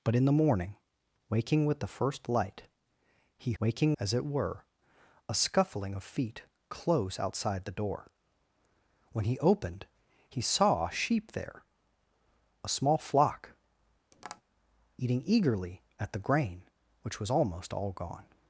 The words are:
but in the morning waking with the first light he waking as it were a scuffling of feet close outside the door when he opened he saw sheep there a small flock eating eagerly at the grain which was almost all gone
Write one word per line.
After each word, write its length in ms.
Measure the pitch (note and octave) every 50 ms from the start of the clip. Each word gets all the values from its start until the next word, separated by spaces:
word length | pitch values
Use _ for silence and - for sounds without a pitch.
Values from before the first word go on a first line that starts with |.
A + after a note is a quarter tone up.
| _
but 120 | A#2 G#2+
in 100 | B2 C3
the 60 | C#3
morning 460 | C#3+ D3+ D#3 D3+ A#2+ F#2 E2+ G2 G2+ _ _ _ _ _ _ _ _ _ _ _
waking 360 | A2 A2+ A2+ - D#3 D#3 D3+
with 140 | D3 D3 D3
the 80 | -
first 400 | - - - B2 C3+ - - -
light 360 | - A#2+ A#2 F#2 G2 - - - _ _ _ _ _ _ _ _ _ _ _ _ _ _
he 160 | _ - B2+ A2+ -
waking 360 | G#2+ A2+ A#2 - D#3 D#3 D3+ -
as 140 | G#2+ F#2+ B2
it 120 | B2 C3+
were 400 | D3 C#3+ C#3 G#2+ F2 - - _ _ _ _ _ _ _ _ - _ _ _ _ -
a 40 | -
scuffling 600 | - - - - F#3+ F#3+ - - G#2 G2 G2 G2
of 100 | G2 -
feet 400 | - - - C3 G#2+ - - - _ _ _ _ _
close 500 | - - - E3+ E3+ C#3 G2 F#2 - -
outside 460 | G2+ F#2+ - - - A2 G2 F#2+ F2+
the 60 | -
door 400 | F2 - G#2+ G2+ E2+ - - - _ _ _ _ _ _ _ _ _ _ _ _ _ _ _ _ _ _ _ _
when 140 | - A#2 G2
he 140 | A2 B2+ -
opened 460 | - E3+ G#3 G3+ - F2 F2+ G2 - _ _ _ _ _ _ _ _ _
he 120 | - B2
saw 480 | - - - - G3 G#3 C3+ E2+ E2+ -
sheep 440 | - - - - A#3 G#3+ - - -
there 300 | - - - - - _ _ _ _ _ _ _ _ _ _ _ _ _ _ _ _ _ _ _ _ -
a 60 | -
small 280 | - - C3+ C#3 D#3
flock 540 | D3+ - - - C#3 D3 A2 - - - - - _ _ _ _ _ _ _ _ _ _ _ - _ - - - _ _ _ _ _ _ _ _ _ _ _ _
eating 260 | - B2 A#2+ B2 B2+ C3+
eagerly 580 | - A3 A#3+ F#3+ C#3 A2 F#2+ F#2 F2 F#2 - _ _ _ -
at 140 | - -
the 60 | - G#2
grain 440 | G2 - C3+ D#3 C#3+ F#2 F2+ F2+ - _ _ _ _ _ _ _
which 160 | _ G#2+ - -
was 120 | G#2+ G2
almost 420 | B2+ D#3+ D3 G2+ E2 F2 - -
all 200 | - F#2 G2 G2+
gone 320 | F#2 - F2+ F2+ - - - _ _ _ _